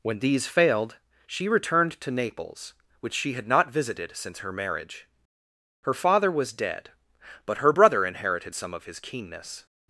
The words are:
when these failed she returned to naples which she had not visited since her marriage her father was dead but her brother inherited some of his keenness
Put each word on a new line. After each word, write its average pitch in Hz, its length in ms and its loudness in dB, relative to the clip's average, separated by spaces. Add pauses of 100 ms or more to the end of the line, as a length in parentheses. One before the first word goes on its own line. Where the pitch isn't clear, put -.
when 110 180 -2
these 131 280 2
failed 113 500 2 (300)
she - 200 -4
returned 170 540 2
to 139 100 -4
naples 117 640 -6 (260)
which 120 140 -6
she 139 200 -4
had 120 140 -8
not 147 220 2
visited 117 460 -4
since - 240 -12
her 98 120 -10
marriage 92 560 -8 (760)
her 131 120 -2
father 196 380 4
was 143 200 -2
dead 87 400 -6 (540)
but 107 120 -2
her 143 140 6
brother 147 360 6
inherited 90 500 -4
some 90 200 -8
of 85 120 -10
his 87 140 -12
keenness 85 680 -12 (240)